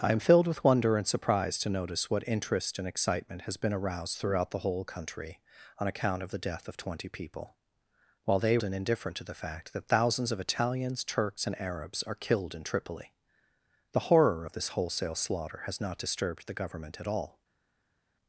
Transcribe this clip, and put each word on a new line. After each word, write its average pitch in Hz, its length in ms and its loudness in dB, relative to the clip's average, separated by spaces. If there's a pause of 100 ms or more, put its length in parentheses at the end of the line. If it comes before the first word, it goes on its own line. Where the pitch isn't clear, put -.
I 104 80 2
am 110 80 4
filled 170 280 8
with 165 160 -4
wonder 117 340 6
and 104 80 0
surprise 95 540 2
to - 100 -2
notice 92 400 -2
what 104 180 0
interest 104 520 -2
and 92 80 -6
excitement 90 560 -2
has 101 120 -6
been 107 180 -2
aroused 92 440 -4
throughout 95 320 0
the 98 160 -6
whole 92 180 -2
country 82 580 -10 (360)
on 101 100 -2
account 95 360 -2
of 92 80 -8
the 92 80 -4
death 85 280 -6
of 90 80 -10
twenty - 320 -8
people, - 480 -10 (680)
while 98 160 4
they 113 220 6
and 98 140 -2
indifferent 95 420 -2
to - 60 -8
the - 100 -10
fact 82 380 -8
that 98 160 -8
thousands 117 460 2
of 95 80 -4
Italians, 127 640 -2
Turks, - 420 -2
and 101 140 -4
Arabs 90 420 -6
are 107 120 -6
killed 95 380 0
in 80 120 -10
Tripoli! - 480 -4 (800)
The - 180 0
horror 113 340 6
of 80 100 -10
this - 160 -4
wholesale 85 460 -2
slaughter 82 520 -4
has - 120 -6
not 95 200 -6
disturbed - 480 -4
the 104 100 -8
Government 80 420 -8
at - 80 -6
all 101 320 -4 (920)